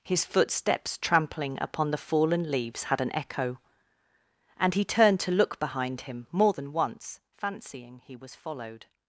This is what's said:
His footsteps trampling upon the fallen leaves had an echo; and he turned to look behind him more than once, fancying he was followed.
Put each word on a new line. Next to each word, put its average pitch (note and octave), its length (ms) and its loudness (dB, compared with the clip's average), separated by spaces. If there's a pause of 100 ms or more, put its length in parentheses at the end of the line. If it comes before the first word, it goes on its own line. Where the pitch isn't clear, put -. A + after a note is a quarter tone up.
His - 220 -2
footsteps - 720 0
trampling D3 640 0
upon D3+ 300 -2
the D3 60 0
fallen D#3+ 520 2
leaves A#2+ 360 -4
had - 160 0
an - 160 -2
echo; B2+ 440 -4 (960)
and F#3 180 0
he G3+ 120 0
turned G#3 340 6
to - 120 -2
look - 280 2
behind C3 420 -4
him A#2+ 300 -12
more G3+ 220 4
than C#3+ 180 -8
once, - 480 -4 (160)
fancying B2+ 640 -10
he C3 160 -16
was B2+ 180 -16
followed. A#2 520 -12 (220)